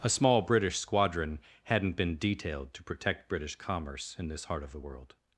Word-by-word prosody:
A 120 Hz, -, +3 dB
small 125 Hz, -1 st, +7 dB
British 100 Hz, -1 st, +3 dB
squadron 85 Hz, -7 st, +1 dB, 0.3 s
hadn't 100 Hz, -5 st, +2 dB
been 85 Hz, -3 st, 0 dB
detailed 75 Hz, -9 st, -3 dB
to -, -, -13 dB
protect -, -, -3 dB
British 75 Hz, -1 st, -4 dB
commerce 80 Hz, -8 st, -6 dB
in 85 Hz, -4 st, -6 dB
this 80 Hz, -1 st, -8 dB
heart 80 Hz, -4 st, -4 dB
of 70 Hz, -, -13 dB
the 75 Hz, -, -12 dB
world. 65 Hz, -3 st, -14 dB
85 Hz, 190 wpm, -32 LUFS, 75-100 Hz, 0.3 s, small